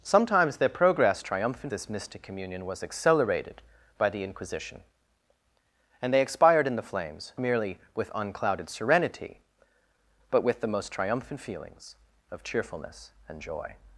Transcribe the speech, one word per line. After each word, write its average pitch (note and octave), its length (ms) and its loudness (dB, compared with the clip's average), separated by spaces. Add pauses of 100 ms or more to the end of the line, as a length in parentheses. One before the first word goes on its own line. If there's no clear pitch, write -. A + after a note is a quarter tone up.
Sometimes G3 540 4
their C3 120 4
progress C#3+ 540 4
triumphant A#2+ 500 -4
this G#2+ 200 -6
mystic G#2 340 -10
communion F#2 440 -10
was F#2 160 -8
accelerated G2+ 800 0 (340)
by G#2 140 2
the G2+ 140 -6
Inquisition, F#2 560 -10 (1200)
and B2+ 100 0
they C3+ 100 6
expired D#3 440 6
in B2 100 0
the A2 60 -2
flames, E2 560 -8
merely A#2+ 400 -2 (160)
with A2 200 -4
unclouded G2+ 560 -4
serenity, C#3+ 680 0 (920)
but B2 120 4
with A#2+ 180 0
the A#2 60 -2
most G#2 240 -4
triumphant A#2 500 -4
feelings - 560 -12 (360)
of - 100 -14
cheerfulness - 680 -8 (180)
and D#2 120 -14
joy. D#2 340 -10 (240)